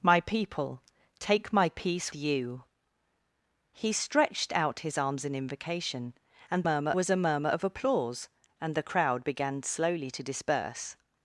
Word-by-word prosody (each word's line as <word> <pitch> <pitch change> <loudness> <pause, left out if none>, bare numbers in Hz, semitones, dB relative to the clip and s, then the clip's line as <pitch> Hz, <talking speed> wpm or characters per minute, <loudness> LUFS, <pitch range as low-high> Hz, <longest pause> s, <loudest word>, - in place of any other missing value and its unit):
My 175 -1 +9
people, 170 - -3 0.4
take 210 +1 +2
my 195 -5 +6
peace 175 +2 -2
you!" 135 -4 -2 1.1
He 220 -1 -1
stretched 295 +8 +3
out - - +1
his 155 - -3
arms 140 -1 0
in 140 -1 -3
invocation, 135 -2 -4 0.4
and 180 0 +2
murmur 155 -2 +2
was 185 +1 +2
a 185 -1 +3
murmur 150 -2 +2
of 185 - +1
applause, 190 - 0 0.3
and 160 -1 -3
the 155 - -1
crowd 125 0 +2
began 140 -1 -2
slowly 165 -4 0
to - - -7
disperse. 135 -1 -2
155 Hz, 145 wpm, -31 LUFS, 135-180 Hz, 1.1 s, My